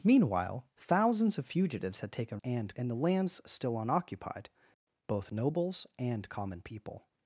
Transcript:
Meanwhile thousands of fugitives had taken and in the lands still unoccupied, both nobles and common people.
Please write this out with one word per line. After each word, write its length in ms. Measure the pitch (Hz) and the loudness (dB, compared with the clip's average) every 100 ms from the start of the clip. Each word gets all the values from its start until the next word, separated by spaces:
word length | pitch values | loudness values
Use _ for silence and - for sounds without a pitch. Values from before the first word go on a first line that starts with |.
Meanwhile 640 | 202 262 135 92 92 104 - _ | 8 8 6 4 0 -4 -10 _
thousands 600 | - 180 226 220 220 - | 2 4 4 4 2 0
of 80 | |
fugitives 540 | 135 170 190 113 95 95 | -2 0 0 0 -4 -6
had 120 | 104 | -6
taken 280 | - 113 104 | -6 -6 -6
and 300 | 123 120 104 | -2 -2 -4
in 140 | - 123 | -4 -4
the 60 | |
lands 460 | 117 165 185 190 - | 0 2 2 0 -4
still 340 | - - 127 113 | -10 -4 -2 -2
unoccupied, 720 | 113 165 - 95 95 - - _ _ _ _ _ - | 0 0 0 -10 -8 -10 -14 _ _ _ _ _ -4
both 240 | 104 - | -4 -2
nobles 560 | 107 131 160 175 185 - - | -2 0 0 -2 -4 -12 -6
and 300 | 123 113 95 | -4 -4 -6
common 340 | - 98 87 | -8 -6 -8
people. 440 | - 107 - - _ _ | -12 -14 -12 -14 _ _